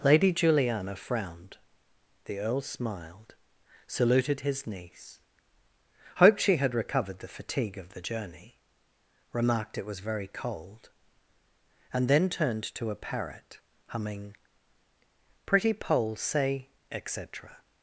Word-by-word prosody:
Lady 155 Hz, +7 st, +8 dB
Juliana 125 Hz, -, +3 dB
frowned 95 Hz, -5 st, -6 dB, 0.7 s
the 100 Hz, -, -6 dB
Earl 115 Hz, +6 st, 0 dB
smiled 105 Hz, -, -8 dB, 0.5 s
saluted 130 Hz, +3 st, +3 dB
his 140 Hz, 0 st, -2 dB
niece 90 Hz, -6 st, -11 dB, 1.0 s
hoped 200 Hz, +3 st, +10 dB
she 195 Hz, -, +5 dB
had 135 Hz, -3 st, +1 dB
recovered 115 Hz, -5 st, -1 dB
the -, -, -10 dB
fatigue 105 Hz, -2 st, -4 dB
of 95 Hz, +1 st, -12 dB
the -, -, -9 dB
journey 105 Hz, -4 st, -7 dB, 0.7 s
remarked 120 Hz, -2 st, 0 dB
it -, -, -4 dB
was 105 Hz, -2 st, -7 dB
very 105 Hz, -1 st, -4 dB
cold; 105 Hz, -3 st, -8 dB, 1.0 s
and 125 Hz, 0 st, +1 dB
then 150 Hz, +7 st, +6 dB
turned 135 Hz, -12 st, -1 dB
to 110 Hz, 0 st, -4 dB
a -, -, -4 dB
parrot, -, -, -8 dB, 0.3 s
humming 105 Hz, -2 st, -7 dB, 1.1 s
"Pretty 220 Hz, +3 st, +4 dB
Poll, 115 Hz, -, 0 dB
say," 135 Hz, +2 st, 0 dB, 0.2 s
et -, -, -6 dB
cetera. -, -, -8 dB
115 Hz, 120 wpm, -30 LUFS, 100-140 Hz, 1.1 s, hoped